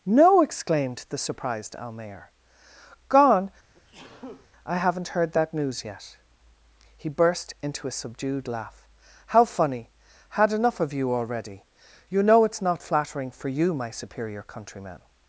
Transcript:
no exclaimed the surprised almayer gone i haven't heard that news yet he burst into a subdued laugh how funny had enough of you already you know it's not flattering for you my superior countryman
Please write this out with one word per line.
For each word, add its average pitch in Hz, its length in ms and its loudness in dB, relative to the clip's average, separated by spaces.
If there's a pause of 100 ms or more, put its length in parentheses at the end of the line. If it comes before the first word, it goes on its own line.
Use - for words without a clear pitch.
no 330 360 8
exclaimed 143 680 -2
the 143 80 -6
surprised 120 580 -8
almayer 110 560 -14 (760)
gone 233 440 4 (1120)
i 175 140 -6
haven't 180 400 -2
heard 165 140 0
that 160 200 2
news 143 320 -4
yet - 360 -16 (760)
he - 140 -8
burst 170 540 0
into 143 240 -6
a 123 40 -6
subdued 135 560 -6
laugh 113 400 -10 (400)
how 233 160 8
funny 139 460 -2 (480)
had 208 140 4
enough 226 280 0
of 143 140 -2
you 131 180 -2
already 113 540 -6 (440)
you 190 140 0
know 220 200 6
it's 220 180 -2
not 180 220 -2
flattering 147 480 -4
for 139 200 -8
you 160 220 0
my 123 200 -6
superior 104 500 -10
countryman 98 580 -16 (280)